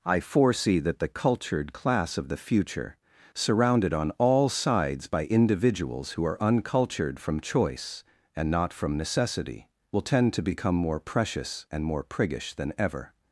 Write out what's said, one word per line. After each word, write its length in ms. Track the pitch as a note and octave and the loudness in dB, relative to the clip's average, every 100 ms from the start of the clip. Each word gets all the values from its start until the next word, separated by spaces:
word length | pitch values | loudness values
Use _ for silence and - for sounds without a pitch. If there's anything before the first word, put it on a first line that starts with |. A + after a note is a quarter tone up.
I 140 | F2 F2+ | 2 0
foresee 600 | - D3 C3 A#2 - F2+ | 2 4 4 4 2 4
that 200 | D2+ - | 2 -2
the 80 | D#2 | -4
cultured 640 | - C#3+ A#2+ - E2 D2 | 0 0 0 -2 -4 -4
class 460 | - - B2 E2+ - | -4 -2 0 -2 -4
of 120 | C#2 | -6
the 80 | D2 | -8
future, 580 | - A2 F2+ - A1+ - _ _ - | 0 0 0 -6 -8 -14 _ _ -16
surrounded 600 | - - G#2+ A#2+ B2 F#2 | -6 0 4 4 4 2
on 180 | D#2+ D#2 - | 0 -2 2
all 300 | B2 C3 C#3 | 4 4 2
sides 600 | - D3+ A2 D2 C#2 - | 0 0 2 0 -4 -4
by 180 | E2 D2+ | -4 2
individuals 880 | A2+ A2+ G2 B2 G2 C#2+ B1 C#2 | 4 4 4 2 0 -6 -6 -8
who 140 | - | -2
are 180 | D#2+ - | -2 0
uncultured 760 | G#2+ A#2 - C3 B2 - D2+ C2+ | 2 2 2 0 0 -2 -4 -4
from 220 | - D#2 | -4 -4
choice 640 | - C3+ E2+ C2 - - _ _ _ - | -2 0 0 -2 -12 -14 _ _ _ -4
and 140 | D#2 | 0
not 220 | E2+ F2 | 2 0
from 240 | - D#2 D2+ | -2 -4 -2
necessity, 720 | D#2+ - A#2+ - C2+ A1 - _ _ | -2 -2 -2 -4 -6 -10 -18 _ _
will 100 | G2+ | -4
tend 320 | - C3 A#2+ | 2 4 4
to 80 | - | 2
become 340 | F2 F2 G2 F2 | -2 -2 0 0
more 240 | E2 D#2 | 0 -4
precious 680 | - A#2+ G#2+ D2 B1+ - - | -2 -2 -2 -4 -8 -12 -8
and 120 | D2+ | -4
more 200 | D#2 D2+ | -2 -2
priggish 500 | - - G2 B1 - | -4 -2 -2 -2 -10
than 200 | - D2 - | -8 -8 -2
ever. 360 | F#2+ C#2 - _ _ | -4 -4 -12 _ _